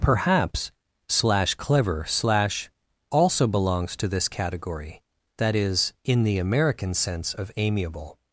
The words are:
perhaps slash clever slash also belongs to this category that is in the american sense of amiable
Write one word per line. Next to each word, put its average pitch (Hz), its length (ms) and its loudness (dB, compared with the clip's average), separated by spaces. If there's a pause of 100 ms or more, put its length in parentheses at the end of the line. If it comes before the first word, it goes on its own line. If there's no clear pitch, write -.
perhaps 135 680 2 (360)
slash 101 460 2
clever 98 540 0
slash 104 640 0 (400)
also 156 340 4
belongs 95 520 0
to 107 100 -4
this 92 200 -2
category 82 760 -6 (340)
that 110 180 0
is 98 380 0 (100)
in 120 200 2
the 104 160 2
american 101 560 0
sense - 400 -4
of 101 240 -8
amiable 101 600 -2 (140)